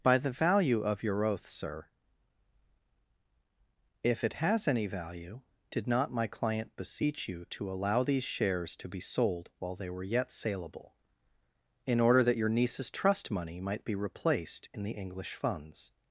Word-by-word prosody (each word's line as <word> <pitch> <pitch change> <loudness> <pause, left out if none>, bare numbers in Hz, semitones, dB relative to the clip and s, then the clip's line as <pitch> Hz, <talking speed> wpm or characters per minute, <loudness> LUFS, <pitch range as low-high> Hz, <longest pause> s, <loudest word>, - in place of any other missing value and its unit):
'By 130 0 +7
the 135 +1 -2
value 160 - +4
of 105 0 -2
your 105 -1 0
oath, 105 -4 -1
sir - - -5 2.2
if 120 -1 +2
it 115 - +1
has 205 +4 +2
any 120 -6 +2
value 90 +4 -9 0.3
did - - -3
not 125 +3 +1
my 115 -2 0
client 110 0 -3
beseech 150 0 -1
you 85 -1 -8
to 100 - -6
allow 100 +6 +1
these 135 0 +1
shares 90 -9 0
to - - -6
be 95 0 -8
sold 95 -4 +2
while 90 0 -5
they 95 -2 -7
were 90 +1 -7
yet 120 +6 0
saleable, 95 -7 0 0.9
in 120 -2 +2
order 120 +2 +7
that 120 -1 +3
your 110 -1 +1
niece's 120 +3 +3
trust 195 -5 +2
money 90 -4 -5
might 100 +3 -4
be 110 - -2
replaced 100 0 -1
in 100 - -8
the 105 - -3
English 95 -3 -7
funds?' 75 +1 -5
110 Hz, 165 wpm, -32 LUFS, 95-125 Hz, 2.2 s, By